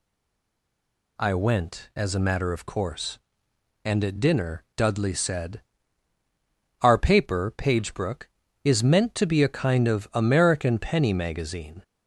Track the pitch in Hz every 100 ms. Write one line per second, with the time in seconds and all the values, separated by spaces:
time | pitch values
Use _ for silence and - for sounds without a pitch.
0 | _ _ _ _ _ _ _ _ _ _
1 | _ - 110 92 107 110 85 - - -
2 | 101 98 95 92 90 87 - 107 92 76
3 | - - _ _ _ _ _ _ 107 107
4 | 101 98 143 151 85 82 _ - 110 101
5 | 101 85 - 90 85 107 _ _ _ _
6 | _ _ _ _ _ _ _ _ 123 113
7 | - 202 - 90 101 - 143 120 107 -
8 | 92 120 - _ _ _ 143 117 123 175
9 | 233 - 180 156 139 - 135 127 117 107
10 | 101 120 110 143 175 151 131 113 - 165
11 | 127 92 85 82 80 87 78 80 _ _